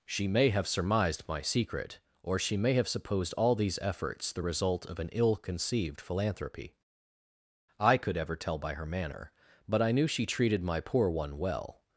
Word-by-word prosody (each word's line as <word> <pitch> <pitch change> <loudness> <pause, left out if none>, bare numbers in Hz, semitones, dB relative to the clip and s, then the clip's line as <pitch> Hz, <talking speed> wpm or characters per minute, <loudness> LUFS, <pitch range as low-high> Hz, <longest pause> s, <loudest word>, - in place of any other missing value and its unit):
She 100 - -2
may 120 +8 +6
have 100 -5 0
surmised 95 -2 +2
my - - -4
secret, - - -2 0.2
or 95 +2 0
she 105 +2 0
may 120 +7 +3
have 125 -2 +3
supposed 95 -4 -2
all 120 +2 +4
these 105 -5 0
efforts 100 -3 -3
the 90 - -6
result 90 +1 -1
of 90 - -11
an 80 0 -4
ill 115 -1 +4
conceived 90 - -3
philanthropy. 100 +2 -4 1.0
"I 120 +4 +7
could 100 -8 -3
ever 80 0 -2
tell 80 -1 -4
by 75 0 -5
her 80 +3 -8
manner. 80 -2 -6 0.3
But 110 +2 +3
I 115 - +3
knew 140 +6 +4
she 125 -6 0
treated 110 -5 +2
my 85 -2 -1
poor 90 - +2
one 75 -3 -4
well. - - -5
95 Hz, 185 wpm, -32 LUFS, 85-110 Hz, 1.0 s, I